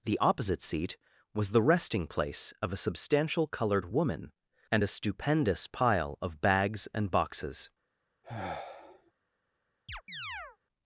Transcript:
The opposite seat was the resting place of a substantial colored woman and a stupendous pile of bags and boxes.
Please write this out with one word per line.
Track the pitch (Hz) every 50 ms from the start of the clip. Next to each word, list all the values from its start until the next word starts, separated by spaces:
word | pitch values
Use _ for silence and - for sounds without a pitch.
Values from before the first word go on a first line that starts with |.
| _
The | 113 104 -
opposite | 107 160 143 - 107 95 87 -
seat | - - - 78 82 - - _ _ _ _ _ _ _ _
was | 107 104 95
the | 104 117
resting | 107 139 170 175 - - - 101 80
place | 71 - - 76 73 69 - - - - _
of | - 92
a | 95
substantial | 95 - 107 87 - - - 147 143 156 151 - 170 160
colored | - - - 117 104 101 98 87 87
woman | 95 143 170 131 80 62 - 73 _ _ _ _ _ _ _ _
and | 117 110
a | 104
stupendous | 101 - - - 107 95 - - 143 151 160 143 104 85 - -
pile | - - - 127 120 107 87 78 73 71 _
of | - 92 80 76
bags | - 101 95 95 98 101 110 107 - - -
and | 107 107 92
boxes. | - 90 82 - - - 78 73 67 - - - _ _ _ _ _ _ _ _ _ _ _ - 120 104 98 92 - - - - - - - - - - _ _ _ _ _ _ _ _ _ _ _ _ _ _ _ _ _ - - - _ - 988 1077 1077 1077 932 784 659 554 466 _ _ _ _ _ _